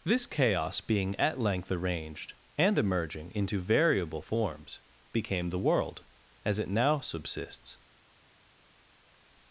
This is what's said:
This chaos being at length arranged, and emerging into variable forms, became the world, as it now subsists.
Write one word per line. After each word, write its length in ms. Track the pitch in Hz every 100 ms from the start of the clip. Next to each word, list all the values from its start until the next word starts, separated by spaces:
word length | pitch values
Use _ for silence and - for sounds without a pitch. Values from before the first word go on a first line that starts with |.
This 220 | 170 247
chaos 560 | - - 123 90 80 -
being 340 | - 107 95 98
at 220 | 151 135
length 320 | 107 92 -
arranged, 640 | 90 90 87 78 78 - - - -
and 220 | 180 185
emerging 520 | 104 92 82 80 82
into 280 | 107 98 101
variable 640 | 92 117 165 110 82 78
forms, 640 | - 113 101 73 78 - - - -
became 380 | 110 - 92 87
the 80 | 90
world, 480 | 123 165 78 78 - - - -
as 160 | 107 101
it 80 | 92
now 320 | 104 131 151
subsists. 760 | - 80 73 - 69 - - - - - - - - - - - - - - - - - - - -